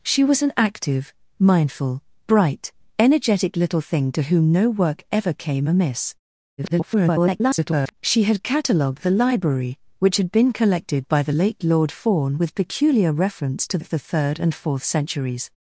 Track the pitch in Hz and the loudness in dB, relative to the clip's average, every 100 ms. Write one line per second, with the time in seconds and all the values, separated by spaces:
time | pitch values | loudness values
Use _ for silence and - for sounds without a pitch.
0 | - - 277 277 285 - 214 - - 135 | -2 2 2 2 0 0 -2 -2 -4 -4
1 | 135 _ _ _ 190 180 147 - 135 127 | -6 _ _ _ 4 4 2 -2 -4 -4
2 | _ - - 220 165 - - _ - - | _ -20 2 4 4 -2 -14 _ -8 2
3 | 240 302 233 196 175 170 175 165 - 156 | 4 4 2 0 0 -2 -2 -2 -2 -2
4 | 135 143 143 175 160 170 233 208 170 143 | -2 -2 0 2 4 4 2 0 -2 -2
5 | _ 180 180 147 156 135 143 185 165 123 | _ -4 -2 -6 -4 -2 0 0 0 -4
6 | - - _ _ _ - 139 170 - 220 | -10 -12 _ _ _ -12 -4 -4 -2 0
7 | 175 165 180 180 254 269 151 156 135 _ | 2 2 0 0 -2 -2 -2 -2 -2 _
8 | - 233 202 202 - 294 - 180 135 135 | -2 0 0 -2 -2 -4 0 0 0 -2
9 | 180 196 254 240 170 131 127 127 - _ | -2 0 0 0 -2 -2 -4 -8 -18 _
10 | 190 196 180 220 254 - 220 180 - 139 | 0 0 0 2 0 2 0 0 -2 -4
11 | 135 147 147 147 196 - 160 165 156 - | 0 0 0 0 -2 -2 0 0 0 -2
12 | 233 180 139 143 170 - 180 - 302 254 | -2 0 -2 -2 -4 -2 -6 0 2 2
13 | 170 151 190 - 139 131 - 170 - 151 | 2 0 -2 -2 -4 -4 -4 -6 -4 -6
14 | - 160 143 151 170 147 160 135 - 160 | -2 -2 -2 0 -2 -2 -4 -4 -2 -4
15 | 147 143 131 123 - _ | -4 -4 -4 -6 -10 _